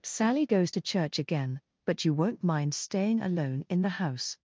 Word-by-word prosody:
"Sally 250 Hz, +7 st, +2 dB
goes 190 Hz, -, +3 dB
to 195 Hz, -, -3 dB
church 160 Hz, -3 st, 0 dB
again, 140 Hz, -4 st, -2 dB, 0.3 s
but 175 Hz, -1 st, 0 dB
you 160 Hz, -, +4 dB
won't 175 Hz, +10 st, 0 dB
mind 150 Hz, -4 st, +1 dB
staying 210 Hz, +7 st, +1 dB
alone 150 Hz, -8 st, -2 dB
in 180 Hz, -1 st, +1 dB
the 195 Hz, -2 st, 0 dB
house. 150 Hz, -10 st, -3 dB
175 Hz, 185 wpm, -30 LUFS, 150-200 Hz, 0.3 s, you